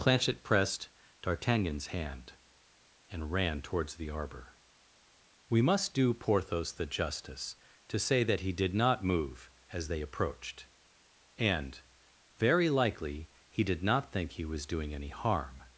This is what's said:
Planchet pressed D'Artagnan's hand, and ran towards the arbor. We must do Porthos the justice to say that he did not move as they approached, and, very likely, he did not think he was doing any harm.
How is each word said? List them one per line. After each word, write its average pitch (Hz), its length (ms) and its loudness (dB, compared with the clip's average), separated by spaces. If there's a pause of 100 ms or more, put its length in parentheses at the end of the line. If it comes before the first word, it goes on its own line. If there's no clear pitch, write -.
Planchet 127 400 2
pressed - 480 2 (320)
D'Artagnan's 90 720 0
hand, 71 400 -6 (760)
and 78 200 -6
ran 85 300 0
towards 78 360 -4
the 78 120 -6
arbor. 71 480 -8 (880)
We 113 140 4
must 185 320 2
do 127 220 4
Porthos 87 560 0
the 82 160 -6
justice - 680 -6 (320)
to 110 120 -2
say 127 240 2
that 104 160 2
he 95 120 -2
did 90 220 0
not 113 320 2
move 78 460 0 (200)
as 85 180 -6
they 82 120 -2
approached, - 640 -6 (720)
and, 82 440 -2 (580)
very 165 280 4
likely, 95 600 0 (220)
he 110 140 2
did 90 180 0
not 120 300 0
think 90 180 -2
he 82 140 -8
was 78 200 -6
doing 76 300 -4
any 71 140 -8
harm. 71 540 -2 (140)